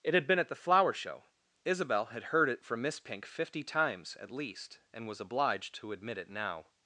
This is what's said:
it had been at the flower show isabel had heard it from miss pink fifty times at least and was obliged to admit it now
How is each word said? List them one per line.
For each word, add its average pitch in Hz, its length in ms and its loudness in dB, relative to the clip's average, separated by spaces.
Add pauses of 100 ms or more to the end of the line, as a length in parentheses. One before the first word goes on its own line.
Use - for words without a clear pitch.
it 156 100 2
had 170 120 6
been 180 140 4
at 160 80 0
the 139 80 -6
flower 180 380 6
show 67 300 -8 (400)
isabel 139 420 2
had 113 200 -10
heard 156 240 4
it - 160 -4
from 117 160 -2
miss 147 180 -2
pink 101 260 -10
fifty 160 380 -4
times 131 560 0
at 101 120 -12
least 123 480 -10 (120)
and 113 160 -8
was 107 140 -8
obliged 110 540 -2
to 107 160 -10
admit 104 260 -6
it 90 120 -10
now 98 360 -6 (200)